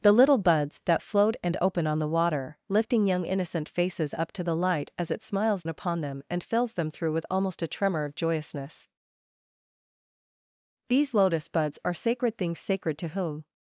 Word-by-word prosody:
The 205 - +9
little 260 +5 +7
buds 160 -6 +2
that 170 -2 +3
float 210 +2 +3
and 175 0 0
open 180 -2 +2
on 155 0 +1
the 155 - 0
water, 155 -3 0
lifting 215 +1 +3
young 180 -2 +2
innocent 175 -3 -2
faces 175 -4 -1
up 165 0 -3
to 190 -4 -5
the 170 -1 0
light 175 -3 0
as 175 -2 -3
it - - -2
smiles 205 -2 0
upon 170 +1 -3
them 140 -2 -6
and 175 0 -2
fills 230 +4 -1
them 165 -3 -1
through 160 +1 -3
with 160 +1 -2
almost 190 -1 -1
a 165 - -1
tremor 185 -6 0
of 145 0 -7
joyousness, 155 -3 -3 2.0
these 265 0 +2
Lotus 180 -6 +3
buds 155 -3 -1
are 180 - 0
sacred 235 +4 0
things 170 -3 -2
sacred 180 -6 -1
to 170 - -3
whom? 155 -4 -4
175 Hz, 185 wpm, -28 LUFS, 155-195 Hz, 2.0 s, The